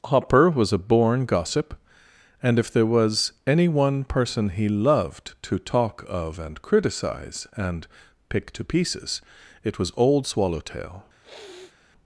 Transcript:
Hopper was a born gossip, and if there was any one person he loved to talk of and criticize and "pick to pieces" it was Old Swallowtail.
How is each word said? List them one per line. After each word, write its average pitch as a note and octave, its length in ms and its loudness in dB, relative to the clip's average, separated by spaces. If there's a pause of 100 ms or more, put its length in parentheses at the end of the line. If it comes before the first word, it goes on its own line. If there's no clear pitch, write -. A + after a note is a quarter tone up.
Hopper C#3 440 4
was A#2+ 240 2
a G2 60 0
born A#2 460 2
gossip, G2 500 -4 (680)
and A#2+ 160 2
if A#2 140 0
there A2+ 160 4
was A2+ 460 2 (120)
any E3 220 4
one C#3 360 2
person A#2 460 -2
he G#2 180 -2
loved G#2 760 0
to F#2+ 160 -2
talk - 480 -2
of E2 320 -6
and D#2 220 -12
criticize - 840 -4 (100)
and F2+ 320 -4 (420)
"pick - 240 -4
to - 100 -10
pieces" - 580 -4 (420)
it - 160 -6
was F2+ 200 -2
Old C3+ 280 2
Swallowtail. F#2 760 -6 (1040)